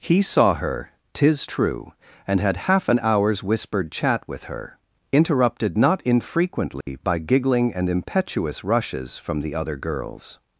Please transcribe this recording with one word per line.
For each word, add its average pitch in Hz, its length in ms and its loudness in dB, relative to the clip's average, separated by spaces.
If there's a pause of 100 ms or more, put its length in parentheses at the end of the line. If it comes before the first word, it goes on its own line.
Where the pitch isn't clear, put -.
He 190 200 4
saw 107 320 4
her, 67 340 -6 (240)
'tis 147 320 2
true, 67 500 -4 (340)
and 98 120 2
had 95 300 0
half 190 220 2
an 120 120 4
hour's 104 400 2
whispered 98 480 -2
chat - 380 -2
with 69 160 -10
her, 57 340 -12 (320)
interrupted 127 680 2
not 151 240 2
infrequently 120 960 -2
by 87 220 0
giggling 123 560 2
and 90 140 0
impetuous 90 760 -2
rushes 90 560 -2
from 78 220 -4
the 73 160 -4
other 78 220 -4
girls. 62 600 -8 (220)